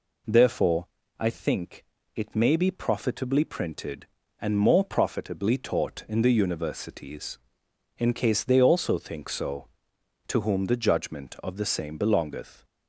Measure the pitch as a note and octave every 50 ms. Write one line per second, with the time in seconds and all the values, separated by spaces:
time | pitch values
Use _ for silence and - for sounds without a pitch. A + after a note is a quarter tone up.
0 | _ _ _ _ _ - G#2+ A#2 B2 A#2+ - - G2+ F2 E2 E2 F2 _ _ _
1 | _ _ _ - G#2 A#2 - - - D3+ B2+ F#2+ F2 - - - _ _ _ _
2 | _ _ _ - G#2 _ - A2 A#2 B2+ D#3 D#3+ F3+ F#3+ F#3 - - - G#2+ -
3 | - B2+ A#2+ - C3 B2 C3+ C#3+ E3 _ - - F#2+ E2 D#2 - - D2+ C#2 C#2
4 | - _ _ _ _ _ _ _ G#2+ G#2+ G#2 G2+ G#2 A2+ C#3 F#3+ G3 _ - -
5 | G2+ F2+ - G2 - - F2+ D#2+ G2 G#2 B2+ C3 - - F#2 E2+ D2+ C#2+ - -
6 | - - G#2+ A2+ A2+ B2+ B2 A2 G2 F2+ F2 D#2 E2 D#2 C2+ - - - - -
7 | - C#2 D2+ D2+ - - - _ _ _ _ _ _ _ _ _ _ _ _ _
8 | A#2 A#2+ A#2 - - A2+ G#2+ - - - B2+ C3 B2+ C3 E3+ F3+ - - G2 E2
9 | - - E2+ D2+ D2 - - - D#2+ C#2+ C#2+ C#2 - _ _ _ _ _ _ _
10 | _ _ _ _ _ - - A#2 G2 G#2+ G2+ F#2+ G2 F#2 B2 A#2+ A2+ G#2+ E2+ E2
11 | - - D#2 D2 C#2+ - - - - F#2+ F#2 G2 G#2 - - - D#2 D2+ D#2 D2+
12 | G#2+ A2+ G#2+ F2 D#2+ D2+ C#2 B1+ A#1 - - - _ _ _ _ _